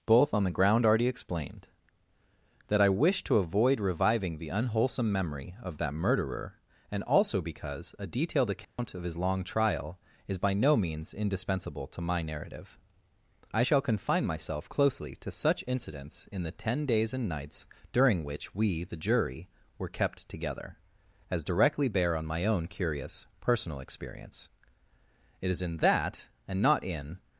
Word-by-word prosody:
Both 120 +6 +6
on 105 - +3
the 90 -4 -1
ground 110 +5 +5
already 110 +2 +5
explained, 85 - -3 1.0
that 105 0 +3
I 100 - +7
wish 155 - +3
to - - +4
avoid 105 +8 +3
reviving 95 -2 +1
the 80 0 -8
unwholesome 115 +1 +1
memory 90 -4 -3
of 90 -7 -7
that 75 -3 -2
Murderer, 80 +2 -1 0.3
and - - -3
also - - +4
because 70 -2 -7
a - - -5
detailed - - +1
account 120 -4 -6
of 90 -1 -7
his 85 -1 -4
long 95 +1 0
trial 95 -5 -1 0.3
is 95 -2 -3
by 100 0 +2
no 140 +9 +5
means 80 -5 -2
indispensable 95 -7 -2
to 85 - -9
my 85 0 0
narrative, 75 -2 -8 0.7
I 110 +2 +3
shall 135 +3 +5
confine 115 -7 +1
myself 80 -1 -3
closely 140 -2 +1
to - - -7
such - - +3
incidents 75 - -3
in 95 -3 -4
the 80 - -4
ten 125 - -2
days 110 -3 +2
and 130 -5 -2
nights 75 -1 -5 0.3
during 120 -10 +4
which 70 0 -7
we, 95 -5 0
the 85 - -8
Jury, 80 +1 0 0.3
were - - -5
kept - - -2
together, - - -6 0.5
as 85 -3 0
directly 135 - +3
bear 90 -7 +1
on 80 - -4
my 80 +2 -2
own 100 -6 +1
curious 80 -7 -4
personal 90 - 0
experience. 65 - -7 0.9
It 95 - -1
is 90 0 +1
in 85 -2 -3
that, - - +2 0.2
and 95 +1 -1
not 150 +3 +5
in 80 -1 -6
95 Hz, 160 wpm, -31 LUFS, 80-110 Hz, 1.0 s, I